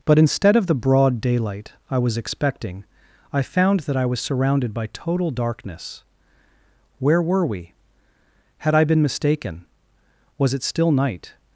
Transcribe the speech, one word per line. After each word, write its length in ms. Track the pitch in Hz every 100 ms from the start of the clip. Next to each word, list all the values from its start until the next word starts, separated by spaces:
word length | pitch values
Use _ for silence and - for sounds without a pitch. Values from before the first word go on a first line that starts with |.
But 140 | - 151
instead 360 | 156 - 202
of 120 | 220 180
the 80 |
broad 460 | 139 131 135 135 123
daylight 520 | 123 123 107 101 - _ _
I 100 | 131
was 180 | 123 113
expecting, 680 | - - 143 - 107 92 - _ _ _ _
I 80 | 139
found 400 | 131 - 190 196
that 160 | 143 131
I 80 |
was 140 | 127 123
surrounded 540 | - 131 135 139 123
by 140 | 110 110
total 440 | - 165 180 175
darkness. 720 | 123 117 113 98 80 - - _ _ _ _ _ _ _ _ _ _
Where 220 | 131 170
were 240 | 165 190
we? 280 | 160 95 85 _ _ _ _ _ _ _ _ _
Had 160 | 156
I 80 | 156
been 180 | 156 160
mistaken? 640 | 147 - 143 151 101 82 85 _ _ _ _ _ _ -
Was 160 | 135
it 100 | 131
still 280 | - - 165
night? 420 | 139 139 90 - - _